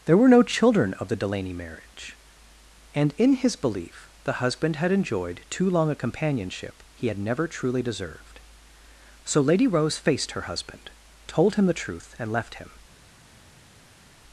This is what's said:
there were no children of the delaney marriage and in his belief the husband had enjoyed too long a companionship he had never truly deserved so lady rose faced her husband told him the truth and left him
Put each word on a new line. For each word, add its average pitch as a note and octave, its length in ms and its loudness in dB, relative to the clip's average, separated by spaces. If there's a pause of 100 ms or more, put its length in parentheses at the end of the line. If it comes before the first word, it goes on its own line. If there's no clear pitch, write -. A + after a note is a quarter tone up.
there E3 120 6
were B3+ 120 8
no B3 120 10
children G3+ 540 2
of G2 140 -8
the A2+ 60 -2
delaney G2 380 -4
marriage E2 640 -14 (800)
and D3 240 2
in C4 140 6
his B3+ 220 2
belief F#2+ 540 -6 (140)
the - 180 -4
husband D3+ 360 -2
had F3 140 0
enjoyed G2+ 600 -2
too F#3 180 -2
long D#3+ 220 0
a C#3 100 -6
companionship A#2+ 800 -6 (140)
he - 100 -8
had G#2 140 -4
never A#2+ 280 -4
truly B2+ 360 -4
deserved G2 580 -10 (840)
so - 180 0
lady F3+ 260 4
rose D#3 320 0
faced - 320 -2
her - 180 -8
husband - 400 -12 (380)
told F3+ 260 2
him G3 140 4
the E3+ 120 0
truth - 380 -12
and A2 140 -8
left A2+ 240 -4
him - 240 -18 (1500)